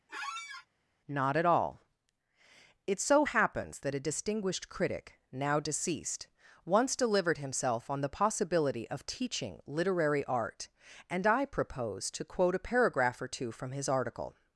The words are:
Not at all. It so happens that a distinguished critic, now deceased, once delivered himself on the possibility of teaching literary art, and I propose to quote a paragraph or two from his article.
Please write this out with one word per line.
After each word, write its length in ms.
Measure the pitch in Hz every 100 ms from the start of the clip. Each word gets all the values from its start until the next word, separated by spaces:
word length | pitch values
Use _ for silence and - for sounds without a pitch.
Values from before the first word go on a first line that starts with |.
| _ 880 855 1077 1077 - _ _ _ _ -
Not 280 | 143 135 147
at 100 | 170
all. 340 | 156 82 - _ _ _ _ _ _ _ - - _ -
It 140 | 196
so 260 | - 294
happens 560 | 294 226 190 - 82 -
that 140 | 139
a 60 | 139
distinguished 680 | 147 - - 214 190 165 -
critic, 520 | - 160 90 - _ _
now 280 | 131 143 151
deceased, 680 | 151 143 - 131 76 - - _ - -
once 320 | - 202 262 -
delivered 420 | 240 202 170 143
himself 520 | 139 127 131 117 -
on 120 | 143
the 80 | 139
possibility 800 | - 208 - 175 175 143 120 -
of 160 | 139 -
teaching 540 | - 151 - 113 78 -
literary 580 | 147 180 180 151 147 -
art, 420 | 123 107 _ - _ - - -
and 160 | 180 202
I 200 | 240 277
propose 640 | - 131 - 113 101 -
to 120 | -
quote 300 | - - 180
a 60 | 180
paragraph 600 | - 240 220 139 123 123
or 80 | 127
two 240 | - 120
from 200 | - 127
his 160 | 139 139
article. 480 | 131 117 - 65 - _